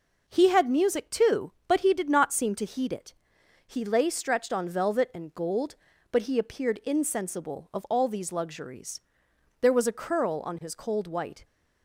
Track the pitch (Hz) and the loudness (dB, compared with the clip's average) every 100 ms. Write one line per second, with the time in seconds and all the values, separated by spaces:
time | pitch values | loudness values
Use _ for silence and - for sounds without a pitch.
0 | _ _ _ - 359 370 254 262 381 320 | _ _ _ 4 6 6 4 2 2 0
1 | - - 453 156 95 _ _ 359 381 370 | -6 2 4 4 -2 _ _ 2 4 2
2 | 294 285 277 - 233 202 202 - 254 - | 2 2 4 0 -2 -2 -6 -4 -6 -6
3 | - _ _ _ _ _ _ 254 208 220 | -10 _ _ _ _ _ _ -6 2 2
4 | 320 - - 233 - 202 175 180 196 214 | 2 -2 -2 -4 -2 -4 -2 0 0 2
5 | 254 180 160 165 170 202 302 - _ _ | -2 -4 -12 -6 -2 -2 -4 -10 _ _
6 | _ 240 214 254 220 - 254 214 - 294 | _ -2 0 -2 -2 -4 -4 -2 -2 0
7 | 285 226 185 180 160 139 156 196 - 240 | 0 -4 -6 -8 -8 -12 -8 -10 -2 0
8 | 262 208 180 175 170 156 139 127 - - | 0 -2 -6 -6 -6 -10 -14 -14 -14 -16
9 | _ _ _ _ _ _ 247 247 233 220 | _ _ _ _ _ _ 4 4 2 -4
10 | - 339 220 156 - 170 165 - - 214 | -2 0 0 -2 -6 -8 -10 -10 -4 -4
11 | 175 170 147 - - _ _ _ | -2 -6 -6 -10 -20 _ _ _